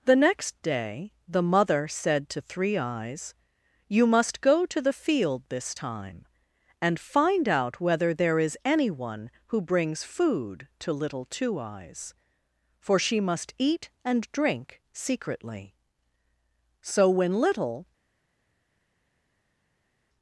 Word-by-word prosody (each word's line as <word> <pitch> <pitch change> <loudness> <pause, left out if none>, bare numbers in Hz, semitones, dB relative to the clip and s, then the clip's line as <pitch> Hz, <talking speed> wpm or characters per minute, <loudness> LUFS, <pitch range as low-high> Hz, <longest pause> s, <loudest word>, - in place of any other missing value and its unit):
The 260 0 +8
next 310 +9 +3
day 150 - -4
the 180 +1 +1
mother 175 -5 +4
said 150 -3 -1
to 150 - -6
Three 190 +7 -2
Eyes, 120 - -6 0.5
"You 230 +4 +5
must 230 0 +3
go 295 +6 +5
to 320 -2 -3
the 275 0 +2
field 235 - 0
this 125 0 -5
time, 100 - -10 0.6
and 170 -1 +1
find 330 +4 +3
out 130 +2 0
whether 170 -1 +2
there 165 -1 +2
is 155 -1 0
anyone 135 - -1 0.2
who 225 -2 -1
brings 165 -3 -1
food 135 - -2
to 165 - -3
little 140 -3 -5
Two 220 - -3
Eyes; 105 - -12 0.6
for 195 - +2
she 220 +4 +2
must 175 -5 -2
eat 300 +6 0 0.2
and 245 -3 -1
drink 155 - -2
secretly." 110 - -6 1.1
So 195 -2 +4
when 185 +3 +2
little 390 +4 0
175 Hz, 120 wpm, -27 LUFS, -, 1.1 s, The